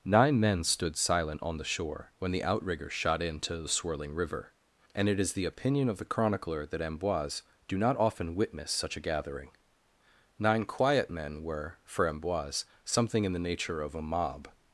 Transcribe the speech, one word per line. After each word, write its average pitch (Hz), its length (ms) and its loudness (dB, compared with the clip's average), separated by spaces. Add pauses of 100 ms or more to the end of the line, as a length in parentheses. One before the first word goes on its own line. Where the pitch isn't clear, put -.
Nine 117 340 8
men 104 240 4
stood 82 340 0
silent 80 460 0
on 82 140 -2
the 76 60 -6
shore - 540 -6
when 92 140 -2
the 92 120 0
outrigger 90 460 -2
shot 82 320 0
into 82 360 -4
the 78 120 -8
swirling 73 460 -2
river, - 380 -4 (420)
and 101 120 2
it 101 120 2
is 95 140 0
the 95 120 -2
opinion 131 440 0
of 101 100 -4
the - 100 -8
chronicler 92 560 0
that 80 160 -6
Amboise 80 640 -2 (240)
"do 95 100 -2
not 117 200 2
often 90 360 0
witness 85 380 -2
such - 260 -4
a - 80 -10
gathering." 73 460 -4 (880)
Nine 110 260 4
quiet 131 460 2
men 76 320 -6
were, 78 420 -6
for - 240 2
Amboise, 78 560 -2 (180)
something 113 440 2
in 92 80 0
the 87 120 0
nature 85 360 -2
of 76 120 -4
a 80 60 -6
mob. 78 480 -2 (260)